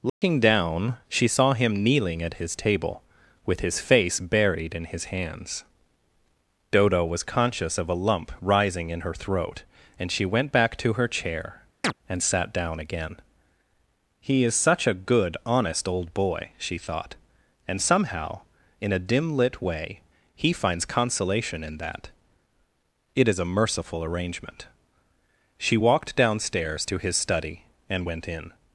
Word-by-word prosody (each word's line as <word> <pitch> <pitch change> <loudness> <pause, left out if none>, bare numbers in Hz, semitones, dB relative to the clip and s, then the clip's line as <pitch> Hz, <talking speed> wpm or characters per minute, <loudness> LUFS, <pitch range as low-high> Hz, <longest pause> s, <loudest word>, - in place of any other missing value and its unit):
Looking 175 -8 +1
down 110 0 +3
she 120 - +3
saw 130 +4 +5
him 115 -5 +1
kneeling 100 - +2
at 85 - -5
his 85 0 -5
table, 105 -2 -1 0.4
with - - -1
his - - -1
face 90 - +5
buried 90 -4 +1
in 85 0 -7
his 85 0 -7
hands. 85 -2 -6 1.1
Dodo 95 -4 +5
was 85 +1 -3
conscious 120 -6 0
of - - -3
a 90 -1 -1
lump 95 -3 0
rising 95 -3 +2
in 85 0 -6
her 85 0 -5
throat, 95 -1 -4 0.4
and 90 0 -5
she 95 - +1
went 115 +9 0
back 115 -3 +4
to 120 -3 +1
her 120 +1 +1
chair, 80 -8 -5 0.5
and 90 -1 -3
sat - - +2
down 85 -2 -3
again. 80 +1 -7 1.0
"He 135 -2 +2
is 115 0 +1
such 170 +2 +4
a 95 -4 +1
good, 95 -5 +2
honest 115 -7 +1
old 90 -2 -4
boy," 95 0 -2
she - - -4
thought, - - -8 0.5
"and - - -4
somehow, - - +1 0.4
in 100 -2 -2
a 90 -1 -1
dim 145 +7 +1
lit 125 -1 +1
way, 80 -3 -5 0.3
he 160 +3 +2
finds 85 - 0
consolation 105 -7 -1
in 75 0 -10
that. 80 - -9 1.0
It 130 -3 +5
is 95 -3 +2
a 90 0 -2
merciful 85 -6 0
arrangement." 85 +1 -7 0.9
She 115 - +2
walked 120 +7 +3
downstairs 105 - +1
to - - -2
his - - -3
study, 80 -1 0 0.3
and 95 -2 -2
went 85 -1 -7
in. 80 -3 -8
95 Hz, 150 wpm, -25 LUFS, 85-115 Hz, 1.1 s, saw